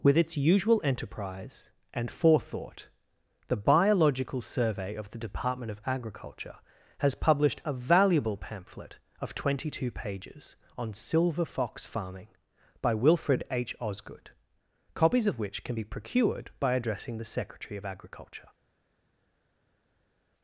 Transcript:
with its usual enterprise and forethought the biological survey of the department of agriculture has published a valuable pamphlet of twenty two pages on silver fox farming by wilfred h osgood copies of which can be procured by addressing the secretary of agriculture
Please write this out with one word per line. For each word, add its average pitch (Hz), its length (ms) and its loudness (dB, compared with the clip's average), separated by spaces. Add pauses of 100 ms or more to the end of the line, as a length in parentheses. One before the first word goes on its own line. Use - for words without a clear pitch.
with 139 140 6
its 165 180 0
usual 190 480 4
enterprise 104 840 -4 (240)
and 117 160 -4
forethought - 800 2 (600)
the 120 80 0
biological 147 840 2
survey 107 540 -2
of 104 160 -8
the 120 80 -10
department 120 540 -4
of 104 120 -10
agriculture 117 720 -6 (460)
has 139 160 2
published 147 480 4
a 147 80 -2
valuable 135 640 4
pamphlet - 640 -12 (200)
of - 160 -6
twenty 139 380 -2
two 123 180 -4
pages - 640 -8 (220)
on 113 160 -4
silver 165 520 2
fox - 400 -4
farming 92 440 -6 (520)
by 117 140 2
wilfred 135 560 4
h 123 300 -4
osgood - 500 -8 (640)
copies 208 320 4
of 147 100 0
which 104 280 -4
can 123 100 -4
be 113 120 -4
procured 110 680 -2 (100)
by 127 140 2
addressing 117 420 -2
the 113 160 -6
secretary - 460 -6
of 98 80 -10
agriculture - 640 -12 (2000)